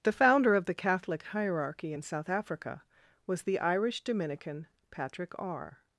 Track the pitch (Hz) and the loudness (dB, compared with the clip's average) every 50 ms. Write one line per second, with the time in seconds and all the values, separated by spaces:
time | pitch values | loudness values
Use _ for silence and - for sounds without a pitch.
0 | - 220 208 - 269 254 262 285 254 233 202 196 175 - 170 - - 196 185 180 | 0 0 4 6 6 8 8 8 6 6 4 4 2 0 -4 0 2 0 0 2
1 | - - 165 156 - - - 214 208 196 175 160 143 139 151 - - 160 151 147 | 0 -4 -4 -4 -4 -6 -4 -2 0 0 0 0 -2 -4 -6 -8 -8 -6 -6 -6
2 | 151 - 165 151 151 - 185 208 208 - 165 - - 117 127 139 - _ _ _ | -6 -6 -6 -6 -2 -2 -2 -2 -2 -4 -8 -6 -6 -8 -8 -8 -12 _ _ _
3 | _ _ _ _ _ - 185 165 - 196 190 - - 170 180 196 214 240 226 - | _ _ _ _ _ -4 -4 -2 0 -2 0 2 2 2 2 2 2 0 -2 -4
4 | _ - 233 208 175 151 143 147 - 165 147 151 160 _ _ _ _ _ - - | _ -2 0 0 0 -2 -4 -6 -6 -8 -8 -8 -10 _ _ _ _ _ -8 -6
5 | 139 135 - - 180 - - - 196 185 165 135 76 156 139 _ _ _ _ | -6 -6 -6 -8 -8 -8 -6 -8 -6 -6 -6 -6 -8 -12 -14 _ _ _ _